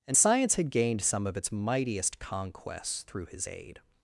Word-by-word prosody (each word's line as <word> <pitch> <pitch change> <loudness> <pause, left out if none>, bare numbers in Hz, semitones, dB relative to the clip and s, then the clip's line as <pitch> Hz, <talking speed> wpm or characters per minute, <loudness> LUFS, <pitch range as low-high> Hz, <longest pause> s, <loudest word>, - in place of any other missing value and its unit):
And 135 0 +5
science 230 - +7
had 175 -7 -1
gained 115 -4 +1
some 100 0 +1
of 95 - -6
its 100 +1 -3
mightiest 110 -2 -1
conquests 95 -2 -7
through - - -10
his - - -7
aid. - - -14
115 Hz, 180 wpm, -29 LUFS, 100-135 Hz, -, science